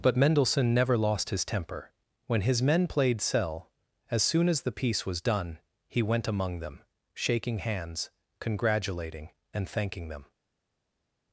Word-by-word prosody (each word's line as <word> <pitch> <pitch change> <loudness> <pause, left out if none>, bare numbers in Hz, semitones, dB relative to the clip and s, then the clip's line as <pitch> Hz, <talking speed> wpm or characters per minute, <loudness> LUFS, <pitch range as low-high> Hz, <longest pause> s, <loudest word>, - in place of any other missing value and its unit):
But 130 -1 +4
Mendelssohn 135 -3 +5
never 125 0 +4
lost 105 -2 +1
his 95 -4 0
temper. 100 -7 -6 0.3
When 115 -3 +1
his 125 +3 +2
men 160 +7 +4
played 130 -8 +2
cell, 80 +1 -1 0.4
as 115 -2 +3
soon 170 +1 +4
as 165 -6 +2
the 125 - -2
piece 115 -1 -1
was 90 -2 -3
done 90 -8 -1 0.3
he 120 - 0
went 115 0 0
among 95 -5 -2
them 75 -3 -10 0.3
shaking 115 -1 -1
hands, 85 -7 -4 0.3
congratulating 95 -8 -2 0.2
and 100 -4 -3
thanking 95 -6 -4
them. 75 -3 -11
110 Hz, 150 wpm, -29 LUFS, 90-125 Hz, 0.4 s, Mendelssohn